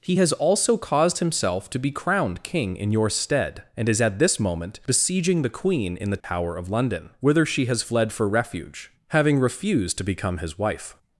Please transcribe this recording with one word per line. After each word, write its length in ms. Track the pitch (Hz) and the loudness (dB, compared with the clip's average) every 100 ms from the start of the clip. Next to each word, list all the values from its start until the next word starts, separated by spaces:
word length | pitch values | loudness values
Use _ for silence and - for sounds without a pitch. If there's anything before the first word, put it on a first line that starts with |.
He 140 | - | 2
has 180 | 180 175 | 4 4
also 460 | 143 151 202 - 226 | 4 2 2 2 0
caused 420 | - 143 170 175 | 2 2 2 2
himself 500 | 170 - 95 92 - | -2 0 0 -2 -4
to 80 | 127 | -4
be 120 | 139 | -4
crowned 520 | - - 196 123 85 | -4 -2 0 0 -4
King 340 | - 175 101 92 | -4 -2 -2 -2
in 140 | 104 | 0
your 180 | 110 107 | 2 2
stead, 560 | - - 143 80 - - | 0 0 0 0 -6 -14
and 140 | - 117 | -2 0
is 100 | 110 | 2
at 180 | 113 98 | 2 2
this 220 | - - | 2 2
moment 400 | 101 85 85 - - | -2 -2 -6 -8 -2
besieging 540 | 127 - 185 175 175 | 0 0 0 2 2
the 80 | 127 | 0
Queen 480 | - 190 170 95 90 | -2 0 0 -2 -4
in 120 | 101 | -4
the 80 | 98 | -4
Tower 380 | - 87 87 | -4 -4 -2
of 140 | 82 87 | -6 -4
London, 400 | 110 131 87 - _ | 0 0 -2 -8 _
whither 260 | 135 156 | 2 4
she 200 | 156 - | 2 0
has 180 | 123 120 | 0 -2
fled 320 | - 117 113 | 0 0 0
for 160 | - 104 | 0 0
refuge, 640 | 110 120 90 - - - _ _ | 0 -2 -8 -12 -16 -20 _ _
having 300 | 156 151 143 | 2 4 4
refused 560 | 127 - 202 160 87 - | 2 0 0 0 0 -2
to 60 | |
become 340 | 98 90 98 87 | -4 -2 -2 -4
his 200 | 85 80 | -6 -4
wife." 400 | 107 82 - - _ | -4 -4 -10 -20 _